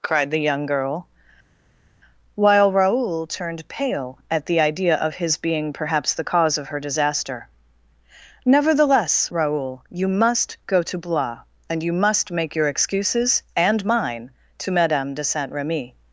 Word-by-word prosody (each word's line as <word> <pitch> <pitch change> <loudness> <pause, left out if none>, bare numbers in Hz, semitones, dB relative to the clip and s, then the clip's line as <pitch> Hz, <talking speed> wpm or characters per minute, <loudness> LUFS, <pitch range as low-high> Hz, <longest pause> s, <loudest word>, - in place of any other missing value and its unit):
cried 150 -3 +1
the 155 0 0
young 145 -1 0
girl, 145 +4 -3 1.3
while 205 -1 +6
Raoul 190 -3 +1
turned 165 -1 -7
pale 135 - -4
at 160 -2 -1
the 170 -1 +1
idea 160 +3 +2
of 155 0 -1
his 165 -3 0
being 155 -2 -2
perhaps 155 0 -1
the 160 - -5
cause 165 -4 +2
of 145 -2 -6
her 145 - -5
disaster. 145 - -2 1.0
"Nevertheless, 285 - +4
Raoul, 145 -6 -2
you 185 +2 -3
must 230 +5 +2
go 185 -3 +2
to 180 - -6
Blois 160 -9 -3 0.3
and 165 -1 -2
you 170 +1 -2
must 205 +4 +2
make 165 -2 -4
your 155 -1 +2
excuses 200 - +2
and 195 +4 +2
mine 130 - -2 0.3
to - - -6
Madame 155 -6 +1
de 150 - -6
Saint 145 -1 -1
Remy." 145 -3 -5
165 Hz, 150 wpm, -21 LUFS, 150-190 Hz, 1.3 s, while